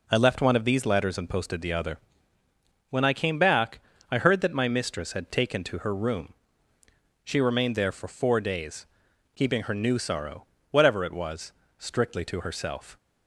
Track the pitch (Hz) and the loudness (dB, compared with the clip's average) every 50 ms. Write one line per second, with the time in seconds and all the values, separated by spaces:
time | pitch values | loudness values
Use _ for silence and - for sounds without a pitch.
0 | _ _ 113 113 120 127 - - 143 131 123 117 110 123 127 131 123 110 101 101 | _ _ 2 6 6 4 4 4 2 4 4 4 2 2 0 0 2 2 2 2
1 | 95 95 90 - 87 - - 95 87 - 87 85 82 87 85 85 78 80 76 - | 2 0 -2 -4 -6 -4 -4 -4 -4 -4 -6 -6 -4 -2 -2 -2 -2 -4 -6 -8
2 | _ _ _ _ _ _ _ _ _ _ _ _ _ _ _ _ _ _ - 131 | _ _ _ _ _ _ _ _ _ _ _ _ _ _ _ _ _ _ -2 0
3 | 135 135 135 - - 160 156 151 175 190 160 117 113 - - - _ _ _ _ | 2 0 0 0 -2 -2 0 2 4 4 4 2 0 -2 -6 -20 _ _ _ _
4 | _ _ 127 120 - 170 196 190 190 175 170 135 127 123 120 123 120 - - - | _ _ -4 2 4 4 4 4 0 -2 0 0 -2 0 0 0 -2 -2 -6 -8
5 | 82 - - 98 87 _ - - 127 - - 98 87 - - 87 - 107 101 95 | -8 -6 -8 -8 -8 _ -2 -2 -2 0 -2 -6 -6 -6 -8 -6 -4 -4 -4 -2
6 | 107 123 117 90 - - - _ _ _ _ _ _ _ _ _ _ _ _ _ | -2 -2 -2 -4 -6 -10 -18 _ _ _ _ _ _ _ _ _ _ _ _ _
7 | _ _ _ _ _ - - 143 131 123 120 123 123 123 117 104 101 95 - - | _ _ _ _ _ -2 0 2 2 4 2 2 0 0 0 0 0 0 -2 -6
8 | - - - - - 123 120 113 101 101 95 87 78 78 - - - _ _ _ | -12 -14 -6 -2 0 2 2 2 0 -2 -4 -4 -6 -10 -12 -16 -18 _ _ _
9 | _ _ _ _ _ _ _ - 139 123 123 113 101 - 107 101 107 120 127 117 | _ _ _ _ _ _ _ -2 0 0 0 -2 -2 -4 -4 0 0 0 0 0
10 | - - 92 78 73 73 - 104 - _ _ _ _ _ - 143 156 143 107 101 | -2 -4 -4 -4 -6 -8 -10 -14 -18 _ _ _ _ _ 4 6 6 6 6 2
11 | 90 82 82 87 85 78 80 82 - - _ _ _ _ _ _ - - - 127 | -4 -4 -4 -6 -6 -6 -6 -8 -12 -16 _ _ _ _ _ _ -14 -4 0 0
12 | 117 - - 90 87 - - 87 - 87 80 - - 82 71 67 - - - _ | 0 0 0 -6 -6 -4 -6 -6 -6 -6 -8 -6 -6 -6 -8 -8 -12 -18 -20 _
13 | _ _ _ _ _ | _ _ _ _ _